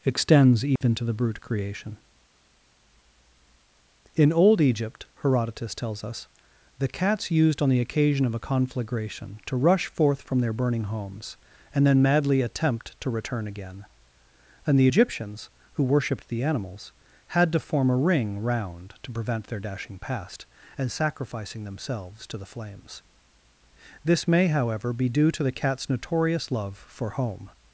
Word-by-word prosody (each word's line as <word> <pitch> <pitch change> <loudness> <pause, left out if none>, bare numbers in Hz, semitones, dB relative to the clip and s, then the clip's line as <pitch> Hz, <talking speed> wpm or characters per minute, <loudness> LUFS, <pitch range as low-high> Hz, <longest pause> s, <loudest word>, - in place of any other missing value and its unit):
extends 135 -2 +6
even 130 -4 +2
to 115 - -5
the 115 0 -1
brute 110 -1 -3
creation. 105 -1 -6 2.2
In 150 0 +6
old 200 +6 +7
Egypt, 115 -6 0 0.2
Herodotus 115 -4 -1
tells 110 -3 -6
us, 115 +2 -9 0.5
the 135 - 0
cats 190 - -1
used 160 -3 +3
on 145 - +3
the 130 -1 +4
occasion 140 +2 +2
of 120 - -1
a 115 - -4
conflagration 120 -6 -4
to 135 - -4
rush 170 +8 +4
forth 145 -3 +1
from 130 - -1
their 115 -2 0
burning 120 -1 -1
homes, 105 0 -8 0.4
and 140 -1 +4
then 135 -1 +6
madly 140 0 +4
attempt 120 0 -3
to 130 - -3
return 115 -1 -5
again; 100 -1 -12 0.8
and 140 -2 +4
the 130 - +7
Egyptians, 115 - +1 0.2
who - - 0
worshipped 140 +1 0
the 115 0 -3
animals, 105 -10 -4 0.3
had 175 -1 +3
to 165 - +2
form 140 -4 0
a 125 - +2
ring 130 - +1
round 105 -5 -4
to 130 - -10
prevent 115 -2 -5
their 115 - -6
dashing 100 -2 -9
past - - -8 0.3
and 130 -3 -3
sacrificing 115 -8 -5
themselves 100 0 -9
to - - -9
the 95 - -12
flames. 105 -1 -14 1.0
This 170 +3 +2
may, 170 +2 +5
however, 120 - -1
be 125 +1 -1
due 150 +6 +4
to 160 - -4
the 130 - +1
cat's 135 +1 -3
notorious 165 +5 -1
love 100 -5 -5
for 115 -4 -7
home. 120 -4 -5
125 Hz, 155 wpm, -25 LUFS, 110-140 Hz, 2.2 s, old